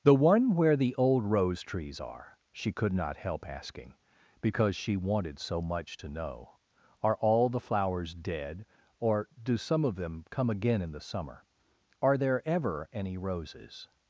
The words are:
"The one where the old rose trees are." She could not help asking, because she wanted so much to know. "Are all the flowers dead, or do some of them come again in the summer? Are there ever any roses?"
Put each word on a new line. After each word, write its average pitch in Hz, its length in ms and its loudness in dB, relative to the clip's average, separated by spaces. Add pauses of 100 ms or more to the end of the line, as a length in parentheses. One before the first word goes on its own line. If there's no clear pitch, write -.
"The 143 120 10
one 196 400 6
where 160 200 6
the 131 200 2
old 131 300 4
rose 95 360 2
trees 73 400 -8
are." 60 380 -12 (140)
She - 200 -4
could 101 220 0
not 82 240 -2
help 85 280 -6
asking, 67 480 -12 (460)
because 107 340 2
she 104 220 -2
wanted 92 420 -2
so 85 220 -4
much 85 380 -6
to - 100 -14
know. 71 500 -10 (440)
"Are 110 160 2
all 113 320 4
the 120 100 -2
flowers 92 540 -2
dead, 82 520 -6 (340)
or 107 280 0 (140)
do 113 160 0
some 160 260 0
of 120 120 0
them 82 340 -6
come 127 200 -2
again 107 320 0
in 82 100 -4
the 73 80 -10
summer? 78 460 -8 (560)
Are 135 160 4
there 131 280 0
ever 120 460 -2
any 95 240 -4
roses?" 92 720 -8 (220)